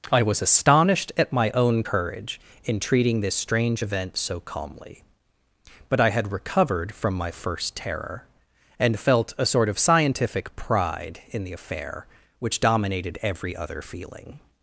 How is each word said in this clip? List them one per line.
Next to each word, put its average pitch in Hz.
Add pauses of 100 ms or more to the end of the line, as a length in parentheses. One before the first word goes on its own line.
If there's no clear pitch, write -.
(100)
I 123
was 104
astonished 156
at -
my 113
own 117
courage 92 (240)
in 104
treating 120
this 98
strange 117
event 95
so 87
calmly; 78 (880)
but 123
I 113
had 104
recovered 98
from 98
my 85
first -
terror, - (520)
and 113
felt 123
a 131
sort 113
of 101
scientific 143
pride 85 (100)
in 101
the 90
affair, 76 (320)
which 117
dominated 98
every 92
other 80
feeling. 90 (240)